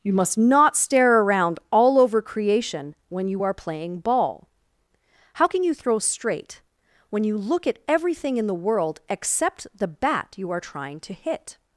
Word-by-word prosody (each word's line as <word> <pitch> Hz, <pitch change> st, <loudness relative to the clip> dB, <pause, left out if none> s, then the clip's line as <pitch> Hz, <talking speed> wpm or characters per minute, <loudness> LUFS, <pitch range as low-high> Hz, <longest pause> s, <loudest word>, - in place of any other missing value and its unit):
You 200 Hz, -1 st, -1 dB
must 185 Hz, +1 st, +1 dB
not 275 Hz, +6 st, +6 dB
stare 250 Hz, -4 st, +5 dB
around 190 Hz, -5 st, +2 dB
all 250 Hz, +5 st, +6 dB
over 230 Hz, -4 st, +4 dB
creation 205 Hz, -10 st, -3 dB
when 185 Hz, +2 st, -5 dB
you 195 Hz, +1 st, -4 dB
are 195 Hz, 0 st, -1 dB
playing 170 Hz, +1 st, -9 dB
ball. 240 Hz, +7 st, -1 dB, 0.9 s
How 335 Hz, +2 st, +3 dB
can 365 Hz, +1 st, -1 dB
you 335 Hz, -3 st, +1 dB
throw 235 Hz, -5 st, -1 dB
straight 215 Hz, -, -3 dB, 0.5 s
when 210 Hz, 0 st, -2 dB
you 215 Hz, 0 st, -1 dB
look 335 Hz, -, -3 dB
at 250 Hz, -, -2 dB
everything 320 Hz, -5 st, -1 dB
in 220 Hz, -, -1 dB
the 200 Hz, -, -2 dB
world 175 Hz, -4 st, -2 dB
except 335 Hz, -, -1 dB
the 200 Hz, -1 st, -3 dB
bat 270 Hz, -, -3 dB
you 190 Hz, -2 st, -8 dB
are 175 Hz, -, -3 dB
trying 145 Hz, -2 st, -12 dB
to 195 Hz, -, -12 dB
hit? 320 Hz, -, -8 dB
215 Hz, 175 wpm, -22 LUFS, 185-260 Hz, 0.9 s, not